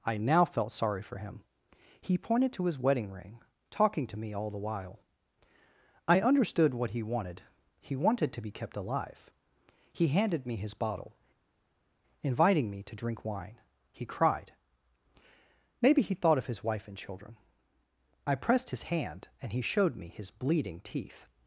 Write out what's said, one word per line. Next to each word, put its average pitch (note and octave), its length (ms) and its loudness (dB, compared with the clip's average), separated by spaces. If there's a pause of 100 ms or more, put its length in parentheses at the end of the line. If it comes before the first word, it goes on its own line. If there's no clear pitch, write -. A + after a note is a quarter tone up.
I A2+ 140 0
now D3 280 6
felt A2+ 260 -2
sorry G#2 320 -2
for - 160 -10
him. - 240 -10 (580)
He F3+ 160 0
pointed B3+ 360 0
to F3+ 120 -4
his D#3+ 140 -2
wedding B2 320 2
ring, F#2+ 280 -14 (300)
talking G#3 380 0
to G2+ 100 -10
me G#2+ 160 -6
all G#2+ 160 -4
the G2+ 80 -8
while. G2+ 420 -6 (1080)
I F3+ 140 6
understood A3 520 4
what A#2+ 180 -2
he A2+ 120 -4
wanted, G#2+ 400 -4 (360)
he - 160 -6
wanted D#3+ 380 2
to - 80 -8
be G#2 100 -8
kept - 240 -10
alive. G#2 560 -6 (600)
He E3 160 2
handed E3 360 2
me A#2+ 100 -2
his G#2+ 200 -6
bottle, - 400 -4 (1080)
inviting C#3+ 480 4
me G2 120 -8
to - 140 -12
drink A#2 280 -6
wine. G2+ 360 -6 (320)
He - 140 -10
cried; A#2+ 460 0 (1300)
maybe C4+ 180 8
he F#3 140 0
thought D#3+ 240 4
of - 80 -4
his A#2 160 -6
wife A2 260 -2
and G2 80 -14
children. F#2 400 -12 (920)
I C#3+ 80 2
pressed - 360 2
his - 120 -4
hand, C3+ 460 -4 (140)
and F#2+ 100 -6
he B2 80 -2
showed E3 340 2
me F2 140 -10
his - 220 -10
bleeding B2+ 500 -2
teeth. - 480 -10 (180)